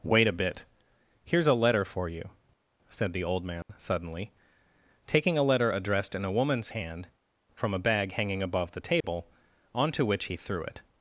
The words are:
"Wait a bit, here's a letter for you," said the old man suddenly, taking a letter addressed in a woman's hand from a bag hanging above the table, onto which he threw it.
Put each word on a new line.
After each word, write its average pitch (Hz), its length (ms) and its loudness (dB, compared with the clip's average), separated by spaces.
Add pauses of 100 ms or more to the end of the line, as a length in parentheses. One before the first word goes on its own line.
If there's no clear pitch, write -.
"Wait 113 240 6
a 101 60 2
bit, 90 320 -4 (580)
here's 170 220 2
a 147 80 8
letter 113 320 4
for 90 240 -4
you," 82 200 -8 (600)
said 92 240 -2
the 92 100 -2
old 90 220 0
man 85 300 -8
suddenly, 85 560 -4 (760)
taking 156 320 2
a 143 60 4
letter 123 300 4
addressed 98 420 -2
in 95 80 -4
a 95 80 -2
woman's 123 380 0
hand 87 400 -8 (480)
from 104 180 -2
a 95 60 0
bag 101 340 0
hanging 98 300 -2
above 90 300 -2
the - 80 -10
table, 92 460 -2 (460)
onto 147 320 0
which 101 220 0
he 90 100 -6
threw 87 260 -6
it. - 200 -12 (180)